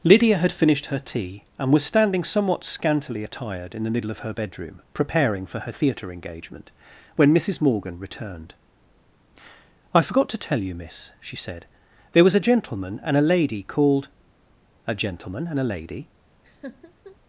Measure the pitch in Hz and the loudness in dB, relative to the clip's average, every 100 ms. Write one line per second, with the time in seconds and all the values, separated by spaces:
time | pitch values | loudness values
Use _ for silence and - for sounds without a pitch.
0 | 165 214 233 185 175 - 156 143 - 139 | 8 8 8 2 0 2 2 2 -2 -6
1 | - 123 90 98 _ - 127 147 - 220 | -4 -6 -6 -10 _ -6 2 2 4 2
2 | 214 185 - 208 196 175 - - 160 151 | 2 0 0 0 0 -2 -4 -4 0 0
3 | 135 110 107 - 117 92 90 110 110 117 | -2 -8 -8 -8 -8 -8 -8 -6 -2 -2
4 | 107 107 113 107 104 - 80 87 _ - | -4 -6 -8 -6 -8 -8 -12 -12 _ -4
5 | 143 165 131 98 98 117 - - 143 - | 0 2 2 0 -6 -8 -10 0 0 0
6 | 95 90 90 82 - - - _ - - | -8 -10 -10 -12 -14 -18 -18 _ -20 -20
7 | _ - 147 165 - 185 147 110 92 87 | _ 4 6 6 2 2 2 2 -4 -10
8 | 95 - 107 85 80 - _ _ _ _ | -12 -12 -12 -12 -16 -20 _ _ _ _
9 | _ _ _ _ - - _ _ _ 170 | _ _ _ _ -20 -20 _ _ _ 0
10 | - 262 - 208 - 131 95 87 85 - | 2 0 0 -4 -2 -2 -2 -6 -12 -14
11 | - _ - - - 85 - _ _ _ | -16 _ -14 -10 -10 -12 -16 _ _ _
12 | _ 165 180 196 226 240 - 98 92 110 | _ 6 6 6 4 2 2 -8 -6 -6
13 | 170 143 151 180 139 107 - - 143 139 | 0 2 4 2 0 -2 -4 2 4 4
14 | 135 _ _ _ _ _ _ _ - 107 | -2 _ _ _ _ _ _ _ -8 -4
15 | 107 85 101 98 170 139 127 90 82 95 | -4 -6 -10 -8 -4 -2 -2 -4 -8 -12
16 | 165 _ _ _ _ _ 277 - 339 _ | -12 _ _ _ _ _ -16 -16 -20 _
17 | 392 381 | -20 -20